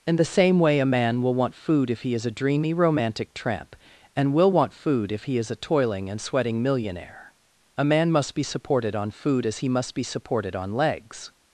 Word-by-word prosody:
In 165 - +3
the 165 0 +4
same 185 +2 +5
way 150 -3 +5
a 135 - +2
man 125 -2 +2
will 125 0 +1
want 125 -2 0
food 140 -6 +1
if 115 - -5
he 125 -2 -2
is 115 +1 -4
a 120 - -3
dreamy 145 +7 0
romantic 155 -10 +1
tramp, - - -6 0.4
and 140 0 +1
will 180 +5 +6
want 160 -8 +3
food 120 -10 -2
if 105 - -6
he 135 -4 -2
is 115 0 -3
a 115 - -6
toiling 110 - -1
and 105 +1 -8
sweating 120 0 -1
millionaire. 110 - -4 0.4
A 140 - 0
man 155 +3 +4
must 150 -5 +1
be 150 -3 -2
supported 115 -4 -2
on 105 0 -4
food 125 +2 -1
as 110 - -2
he 140 - -3
must 125 0 -1
be 130 - -3
supported 100 -4 -4
on 95 +1 -6
legs. 115 - -3
125 Hz, 220 wpm, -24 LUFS, 115-150 Hz, 0.4 s, will